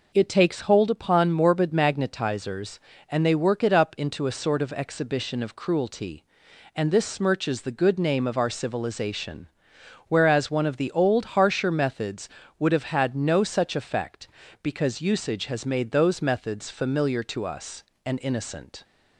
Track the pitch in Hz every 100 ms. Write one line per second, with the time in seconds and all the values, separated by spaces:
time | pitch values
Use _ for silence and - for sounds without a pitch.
0 | _ 196 190 196 180 - - 202 214 226
1 | - 175 170 165 165 175 175 160 147 143
2 | 131 - 110 104 101 95 101 - _ -
3 | _ 151 165 160 175 202 220 185 160 -
4 | 147 - 135 - 160 147 135 123 139 -
5 | 131 135 - 123 113 - - 165 120 -
6 | 98 76 _ _ _ - - - 156 202
7 | - - 190 190 - 127 135 117 185 185
8 | 170 135 127 123 120 - 127 120 117 110
9 | 104 104 - 80 - _ _ _ - -
10 | _ 165 160 147 139 151 151 131 135 165
11 | 185 226 - - 196 - 185 160 135 -
12 | 104 101 - - - _ 156 156 - 151
13 | 131 135 143 170 208 - 170 151 - 113
14 | 82 _ - - - - 151 - 147 113
15 | 175 214 - 107 - 120 131 131 117 143
16 | 170 180 147 123 113 104 - - 131 143
17 | 143 120 113 117 98 73 - - _ _
18 | 131 131 135 120 - 82 62 - _ _
19 | _